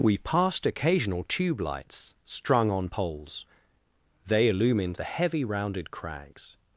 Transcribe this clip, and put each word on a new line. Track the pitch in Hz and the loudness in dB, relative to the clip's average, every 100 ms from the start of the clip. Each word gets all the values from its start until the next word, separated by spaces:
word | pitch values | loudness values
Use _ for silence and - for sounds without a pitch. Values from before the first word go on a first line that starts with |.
We | 110 101 | 4 2
passed | - 170 185 - | 0 2 2 0
occasional | 123 - 151 180 107 90 | -2 0 2 2 0 -2
tube | 87 - 185 123 | -4 -2 0 0
lights | 78 69 - - - _ | -2 -4 -10 -14 -14 _
strung | - - - 123 110 | -8 -6 4 4 4
on | 95 92 | 2 -2
poles. | - 90 76 76 - - _ _ _ _ _ _ _ - | -2 -4 -4 -12 -14 -16 _ _ _ _ _ _ _ 0
They | 107 117 | 4 4
illumined | 95 120 110 90 | 4 4 4 0
the | 87 | -4
heavy | - - 175 165 | -6 -2 -2 0
rounded | 117 104 101 95 80 | -2 -2 -2 -4 -8
crags. | - 85 73 69 - - - _ | -10 -10 -10 -14 -20 -20 -20 _